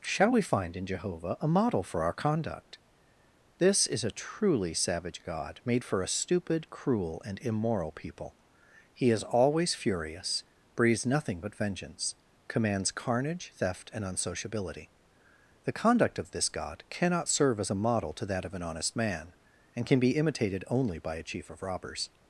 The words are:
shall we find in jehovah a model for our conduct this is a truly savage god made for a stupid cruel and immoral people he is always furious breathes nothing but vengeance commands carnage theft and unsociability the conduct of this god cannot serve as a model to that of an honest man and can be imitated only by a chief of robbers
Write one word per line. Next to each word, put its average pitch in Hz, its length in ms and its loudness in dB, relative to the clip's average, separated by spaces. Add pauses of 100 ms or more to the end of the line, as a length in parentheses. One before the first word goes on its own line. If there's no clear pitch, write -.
shall - 300 4
we 240 120 4
find 90 340 0
in 95 100 -4
jehovah 92 540 -4
a 147 80 0
model 202 360 4
for 85 180 -2
our 85 120 2
conduct - 640 -2 (800)
this 190 280 4
is - 160 -2
a 104 80 0
truly 110 600 0
savage 85 500 -2
god 80 440 -8
made 123 180 4
for 98 180 0
a 87 60 -2
stupid 165 640 0
cruel 90 560 -2
and 98 140 -6
immoral 110 520 0
people - 460 -12 (560)
he 131 160 4
is 110 120 4
always 147 520 4
furious 85 680 -4 (300)
breathes 117 300 4
nothing 120 380 0
but 104 120 -8
vengeance 92 600 -4 (340)
commands 101 440 0
carnage 135 640 -2
theft - 360 -4
and 104 140 -4
unsociability 90 840 -6 (720)
the 131 80 -2
conduct 214 460 4
of 95 140 -8
this - 180 -2
god 76 400 -8
cannot 175 400 0
serve 131 280 4
as 101 120 -2
a 98 100 0
model 107 320 0
to - 140 -6
that 92 180 -2
of 80 80 -8
an 92 100 -6
honest 80 340 -4
man 90 380 -2 (400)
and 120 120 -4
can 139 120 6
be 123 200 4
imitated 113 500 0
only 120 300 0
by 80 180 -6
a 80 80 -8
chief - 240 -8
of 78 140 -14
robbers - 480 -6 (200)